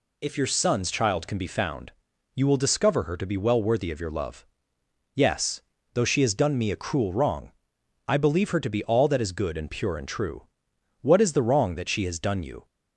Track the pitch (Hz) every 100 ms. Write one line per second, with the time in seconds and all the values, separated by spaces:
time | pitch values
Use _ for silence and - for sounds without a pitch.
0 | _ _ 143 - 131 - 185 120 90 -
1 | 110 90 - 98 90 - 90 69 60 _
2 | _ _ _ - 139 135 135 - 208 151
3 | 90 87 95 98 107 120 104 113 87 76
4 | 82 78 65 - _ _ _ _ _ _
5 | _ - 131 73 - - _ _ _ 120
6 | 117 143 127 101 143 135 107 90 - 147
7 | 101 95 139 76 55 _ _ _ _ _
8 | - 143 147 165 208 170 117 107 - 117
9 | 147 135 104 90 95 80 78 - 104 76
10 | 69 - 92 71 _ _ _ _ _ _
11 | 123 185 208 147 113 143 104 80 87 -
12 | 90 82 104 98 73 58 _ _ _